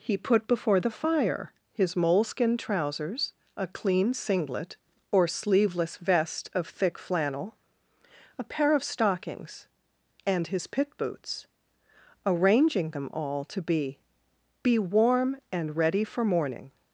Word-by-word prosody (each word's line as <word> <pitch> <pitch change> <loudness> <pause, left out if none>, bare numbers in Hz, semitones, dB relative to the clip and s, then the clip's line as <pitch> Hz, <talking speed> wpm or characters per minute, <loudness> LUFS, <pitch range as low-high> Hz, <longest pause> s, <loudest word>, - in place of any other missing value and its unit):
He 210 -5 0
put 225 -1 +2
before 220 -5 +3
the 235 +6 +1
fire 315 +7 0 0.2
his 185 -4 +1
moleskin 215 +7 +3
trousers, 180 - -2 0.2
a 190 -3 -2
clean 190 +4 +1
singlet, 175 - -3 0.3
or 185 -4 +5
sleeveless 185 -2 +1
vest 170 -3 0
of 180 -3 -1
thick 185 -3 -1
flannel, 160 +3 -3 0.8
a - - -5
pair 300 0 +2
of 290 - +3
stockings 205 -8 -2 0.6
and 180 -4 +1
his 185 -2 -3
pit 285 +2 -2
boots, - - -6 0.8
arranging 195 - +4
them 140 -3 -6
all 145 -2 -4
to 195 +7 -6
be 155 -6 -2 0.6
be 245 -3 +4
warm 240 +7 +3 0.2
and 160 -4 -3
ready 165 +6 +2
for 235 +2 -3
morning. 145 - -1
190 Hz, 130 wpm, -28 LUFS, 165-225 Hz, 0.8 s, or